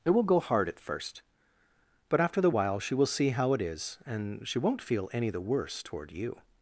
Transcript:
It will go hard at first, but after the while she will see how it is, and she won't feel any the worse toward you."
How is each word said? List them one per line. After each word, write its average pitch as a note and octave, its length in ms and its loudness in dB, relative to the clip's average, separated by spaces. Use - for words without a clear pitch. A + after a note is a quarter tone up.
It E3+ 60 4
will A3+ 120 4
go F#3 160 4
hard G#2 300 2
at - 120 -10
first, - 420 -8
but D3+ 120 4
after E3+ 200 2
the F#3 100 6
while G2+ 320 2
she - 140 -4
will C3+ 120 6
see C#3 240 0
how B2+ 240 2
it A2+ 80 0
is, E2 440 -6
and G#2 400 -6
she - 120 -2
won't G#3+ 240 0
feel G2+ 300 -2
any A#2+ 180 0
the F2+ 100 -6
worse G#2 420 -4
toward D2+ 300 -10
you." G#2 260 -6